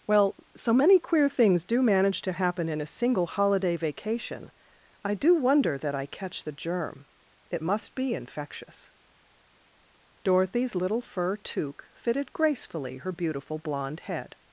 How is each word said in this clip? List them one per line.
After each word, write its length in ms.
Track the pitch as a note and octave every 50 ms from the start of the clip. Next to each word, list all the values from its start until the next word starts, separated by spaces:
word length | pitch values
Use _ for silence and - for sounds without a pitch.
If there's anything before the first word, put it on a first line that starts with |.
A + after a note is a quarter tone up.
| _
"Well, 280 | - G#3+ G#3 G3+ G3 - - _ _ _
so 180 | - - A#3 A3+
many 260 | B3+ C#4+ F4 G4 F4
queer 300 | - - - D#4 C#4+ C#4+
things 340 | - - A#3 G3+ F3+ E3+ -
do 180 | - A#3 B3+
manage 400 | C4 A#3 G3 F#3+ F#3+ G3 F#3 - -
to 80 | F#3+
happen 360 | F3 D3+ F#3+ F3+ F3 - E3 D#3+
in 120 | D#3 D3+
a 40 | D3
single 420 | - - - A#3+ B3 B3+ F#3+ F3
holiday 480 | - - - G3+ G3+ G3+ F#3+ F#3+ F3 E3+
vacation 760 | D#3+ E3 D#3 - - - G#3+ A3+ A#3+ - - C3 A2+ - - _ _ _ _ _ _ _ _ _ _ -
I 100 | G3+ G#3
do 220 | - - D#4+ F4+
wonder 420 | E4 B3+ B3+ C#4+ D4+ A#3+ F3 C#3
that 180 | C3+ - D3 C#3+
I 100 | C3+ C#3
catch 380 | - - - G3 F3+ - - -
the 80 | D#3
germ; 540 | C#3+ - - E3 F3 F3+ D#3+ A2+ - C3+ C#3 _ _ _ _ _ _ _ _ _
it 140 | - -
must 340 | D#3 E3+ G3 A3 - - _
be 200 | - C4 C4+ A3
infectious." 800 | C3+ A#2+ - - D3+ D3 - - - - - - - - - _ _ _ _ _ _ _ _ _ _ _ _ _ _ _ _ _ _ _ _ _ _ _ _ _ _
Dorothy's 520 | _ F#3+ F#3 F#3 F#3 F#3 - A#3+ B3+ A#3+ -
little 260 | F3+ F3+ F#3 G#3+ A#3+
fur 360 | A#3+ - - G3 F3 F3+ G3+
toque 480 | G#3 _ - - G3+ D#3 C#3 C#3+ - - _ _
fitted 380 | - - A#3+ A#3 C#4 C#4 -
gracefully 680 | _ - D#4 D#4 C#4+ - - - - D#3+ C3+ B2+ - C3
her 140 | - F#3
beautiful 460 | F3 - F3 D#3+ D3 C#3 - - D#3 D#3
blonde 420 | _ D3+ C#3+ C#3 C3+ C3+ D3 E3
head. 340 | - - F3+ C#3 B2 - - _ _ _